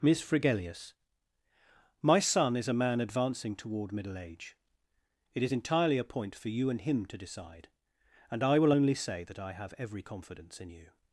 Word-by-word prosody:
"Miss 160 Hz, +2 st, +6 dB
Fregelius, 135 Hz, -, -1 dB, 1.1 s
my 155 Hz, +5 st, +7 dB
son 150 Hz, -9 st, +3 dB
is 120 Hz, -2 st, -3 dB
a 130 Hz, -, +1 dB
man 120 Hz, 0 st, +1 dB
advancing 120 Hz, -1 st, -2 dB
toward 105 Hz, -2 st, -7 dB
middle 100 Hz, -2 st, -7 dB
age. 85 Hz, -2 st, -14 dB, 0.8 s
It 125 Hz, -, -1 dB
is 130 Hz, +1 st, 0 dB
entirely 160 Hz, +3 st, +2 dB
a 125 Hz, -, -2 dB
point 105 Hz, -8 st, -8 dB
for -, -, -12 dB
you 125 Hz, +5 st, -1 dB
and 120 Hz, -3 st, -3 dB
him 135 Hz, -9 st, -1 dB
to -, -, -12 dB
decide, 80 Hz, 0 st, -14 dB, 0.6 s
and 115 Hz, -, -5 dB
I 140 Hz, +3 st, +5 dB
will 155 Hz, -1 st, +7 dB
only 140 Hz, -1 st, +5 dB
say 90 Hz, -9 st, -5 dB
that -, -, -16 dB
I 95 Hz, -1 st, -9 dB
have 95 Hz, 0 st, -11 dB
every 105 Hz, -6 st, -9 dB
confidence 85 Hz, -4 st, -15 dB
in 90 Hz, -, -14 dB
you." 85 Hz, -1 st, -20 dB
120 Hz, 185 wpm, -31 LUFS, 95-135 Hz, 1.1 s, my